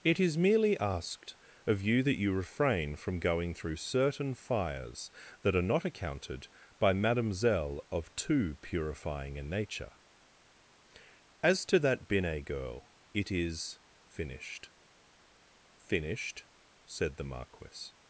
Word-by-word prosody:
"It 165 +1 +5
is 175 -4 +4
merely 210 +3 +6
asked 85 -4 -3 0.3
of 105 -3 +2
you 115 +5 +5
that 140 -1 +3
you 100 -1 +1
refrain 95 - +1
from 90 +1 -4
going 85 0 +1
through 80 -1 -6
certain 135 - +1
fires 70 - -3 0.3
that 100 -2 +3
are 90 - +5
not 90 - +2
accounted - - -6 0.3
by 95 - +6
mademoiselle 105 -7 +2
of 85 0 -4
too 125 - +1
purifying 75 -3 -5
a - - -7
nature." 95 +8 -4 1.5
"As 185 +1 +5
to 190 - +6
that 135 -4 +2
Binet 85 -8 +1
girl, 65 -3 -8 0.2
it 100 -1 -1
is 85 -2 -2 0.3
finished - - -9 1.2
finished," 75 0 -2 0.4
said - - -3
the - - -7
Marquis. 65 -2 -11
95 Hz, 125 wpm, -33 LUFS, 80-130 Hz, 1.5 s, merely